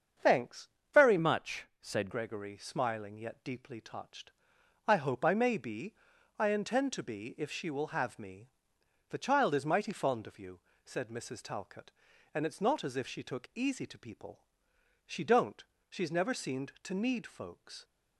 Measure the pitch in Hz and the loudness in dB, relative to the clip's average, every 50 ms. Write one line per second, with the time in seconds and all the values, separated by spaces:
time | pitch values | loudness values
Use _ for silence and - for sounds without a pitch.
0 | _ _ _ _ - 302 196 131 120 - - - - _ _ _ _ _ - 294 | _ _ _ _ 6 6 6 6 4 -4 -12 -18 -18 _ _ _ _ _ 8 10
1 | 285 247 208 170 160 156 131 98 - - - - - _ _ _ - - - 110 | 10 10 8 6 6 4 4 4 0 -6 -10 -10 -12 _ _ _ -14 -2 0 0
2 | 101 95 - 120 113 101 113 104 101 101 101 101 - - - 151 131 117 113 110 | 0 0 -4 -6 -6 -6 -8 -8 -8 -10 -12 -12 -16 -8 -2 -2 0 0 -2 -4
3 | 104 101 104 110 113 113 - _ _ 139 127 120 - - 123 110 _ - - 104 | -8 -10 -12 -10 -10 -10 -10 _ _ -8 -8 -8 -10 -14 -14 -14 _ -12 -12 -12
4 | 95 _ - - - - _ _ _ _ _ _ _ _ _ _ _ - 214 175 | -12 _ -18 -20 -20 -20 _ _ _ _ _ _ _ _ _ _ _ 4 4 4
5 | 135 143 123 - - 160 190 220 240 247 233 160 - 120 107 110 147 214 _ _ | 4 0 0 4 4 4 4 4 4 2 2 0 -4 -6 -8 -8 -10 -12 _ _
6 | _ _ _ _ _ _ _ - 220 208 208 208 202 - 214 262 277 269 - - | _ _ _ _ _ _ _ -2 0 0 0 0 -2 0 0 0 0 0 -4 -6
7 | - - 113 98 104 135 - - 156 - - - - 170 139 139 151 151 160 156 | -6 -6 -8 -8 -8 -10 -6 -6 -6 -6 -6 -6 -6 -4 -4 -4 -4 -2 0 -2
8 | 131 117 - - 110 95 92 95 113 _ _ _ _ _ _ _ _ _ _ _ | -2 -2 -4 -12 -14 -14 -14 -16 -18 _ _ _ _ _ _ _ _ _ _ _
9 | _ _ - 139 - - 277 285 254 180 147 139 127 151 165 208 208 233 180 - | _ _ -8 -6 0 2 4 4 4 4 2 2 2 2 0 0 0 -2 -6 -2
10 | - 139 127 113 98 107 - - 98 92 92 - _ _ _ _ _ - - 156 | 0 0 0 0 -6 -12 -14 -14 -14 -14 -14 -16 _ _ _ _ _ -8 -6 -6
11 | 127 110 113 120 - - 123 107 - - 123 107 92 _ - 113 - - _ _ | -6 -6 -8 -10 -8 -10 -12 -12 -10 -8 -8 -8 -8 _ -16 -18 -18 -20 _ _
12 | _ _ _ - _ _ _ 156 147 160 - - 190 233 302 - - 147 120 135 | _ _ _ -20 _ _ _ -2 -2 -2 -2 2 2 2 2 2 -2 -4 -4 -4
13 | 120 - - - - - 139 123 - - _ 165 147 139 131 - 135 - - 113 | -6 -4 -8 -10 -8 -8 -8 -8 -8 -10 _ -4 -2 -2 -2 -4 -8 -10 -10 -16
14 | - 120 98 _ - 92 110 _ _ _ _ _ _ _ _ _ _ _ _ _ | -14 -14 -14 _ -14 -16 -16 _ _ _ _ _ _ _ _ _ _ _ _ _
15 | _ - - - 156 131 226 247 - 208 - - - _ _ _ _ _ - - | _ -10 -8 -6 2 4 4 4 4 2 -6 -14 -20 _ _ _ _ _ -6 -6
16 | 185 143 160 175 190 233 254 - - 147 131 131 139 131 - - - - 185 190 | -4 0 2 0 2 0 -2 -4 -4 -4 -4 -4 -6 -8 -12 -16 -8 -6 -4 -2
17 | 220 254 254 220 160 - - - 104 87 87 _ _ - - - - _ _ _ | 0 0 -2 -2 -6 -12 -12 -12 -12 -12 -12 _ _ -18 -18 -18 -18 _ _ _
18 | _ _ _ | _ _ _